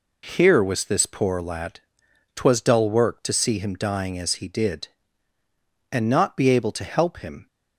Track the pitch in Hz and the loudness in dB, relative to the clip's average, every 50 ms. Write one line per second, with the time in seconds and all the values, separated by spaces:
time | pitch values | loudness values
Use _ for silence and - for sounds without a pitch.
0 | _ _ _ _ - - - - 170 190 180 120 98 95 92 - - _ 104 92 | _ _ _ _ -18 -8 0 4 6 6 6 4 4 2 -2 -4 -2 _ 2 0
1 | - - - - 110 95 90 90 87 85 85 82 82 87 _ - _ _ _ _ | 0 0 0 -4 -2 -2 -2 -4 -6 -6 -8 -6 -8 -10 _ -16 _ _ _ _
2 | _ _ _ _ _ _ _ - - 143 123 113 _ 131 123 113 110 104 104 117 | _ _ _ _ _ _ _ 0 2 2 2 4 _ 2 4 4 2 2 2 2
3 | 120 101 - _ _ - 107 - - 127 113 95 95 104 92 - 113 104 101 95 | 2 0 -2 _ _ -6 -4 -2 -2 -2 -2 -2 -4 -6 -6 -4 -4 -4 -4 -4
4 | 95 92 92 90 87 87 - - 98 90 - 113 110 101 82 73 - - _ _ | -4 -6 -8 -6 -6 -6 -6 -6 -8 -8 -4 -2 -2 -2 -2 -6 -12 -20 _ _
5 | _ _ _ _ _ _ _ _ _ _ _ _ _ _ _ _ _ _ - 123 | _ _ _ _ _ _ _ _ _ _ _ _ _ _ _ _ _ _ -4 -2
6 | 110 110 127 156 190 - _ - 135 131 127 123 117 107 - - 95 - - - | 0 2 2 2 2 0 _ 0 2 4 4 4 0 -2 -6 -6 -12 -4 0 0
7 | 165 175 - - - 78 73 71 101 _ _ _ _ _ _ | 0 0 -2 -10 -14 -12 -14 -14 -20 _ _ _ _ _ _